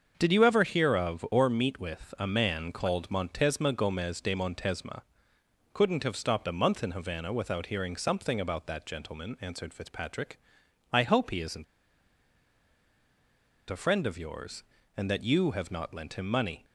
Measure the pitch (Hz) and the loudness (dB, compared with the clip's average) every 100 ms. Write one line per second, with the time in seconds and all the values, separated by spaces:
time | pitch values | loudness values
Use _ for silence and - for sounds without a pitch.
0 | _ _ 170 202 233 220 185 170 156 101 | _ _ 4 8 8 8 4 4 4 4
1 | 87 85 - 117 131 117 131 - 90 80 | 2 -2 2 4 6 4 0 -2 -8 -8
2 | - - 98 107 107 80 82 - 95 90 | -12 -4 0 2 2 0 -6 -2 0 0
3 | 85 95 92 - 147 143 147 120 101 92 | 0 -4 -2 0 0 2 -2 0 0 0
4 | 87 85 104 95 90 87 98 90 - - | -4 -4 -4 -2 -2 -2 -4 -4 -8 -14
5 | _ _ _ _ _ _ _ - 202 165 | _ _ _ _ _ _ _ 2 2 2
6 | 123 101 - 110 - 85 147 208 98 90 | -2 -2 0 0 0 2 2 2 -4 -4
7 | 85 85 85 120 107 90 - 101 92 87 | -6 -6 -4 -4 -2 -4 -4 -4 -4 -4
8 | - 190 - 113 87 80 - 78 - 78 | -2 -2 -2 -2 -2 -4 -6 -10 -8 -10
9 | 76 78 90 131 92 85 80 - - - | -10 -10 -10 -10 -10 -10 -12 -12 -14 -10
10 | 82 - 139 - _ _ _ _ _ 123 | -8 -8 -10 -12 _ _ _ _ _ 0
11 | 117 233 247 90 80 - 80 _ _ _ | 4 2 2 -6 -6 -10 -14 _ _ _
12 | _ _ _ _ _ _ _ _ _ _ | _ _ _ _ _ _ _ _ _ _
13 | _ _ _ _ _ _ - 95 - 202 | _ _ _ _ _ _ -10 -2 2 2
14 | 127 87 80 76 64 - _ _ _ - | 0 -4 -8 -10 -12 -14 _ _ _ -4
15 | 98 101 107 160 180 101 87 87 80 82 | 0 0 4 4 4 0 -4 -6 -6 -8
16 | 78 - 95 123 104 78 _ | -10 -8 -2 0 -2 -6 _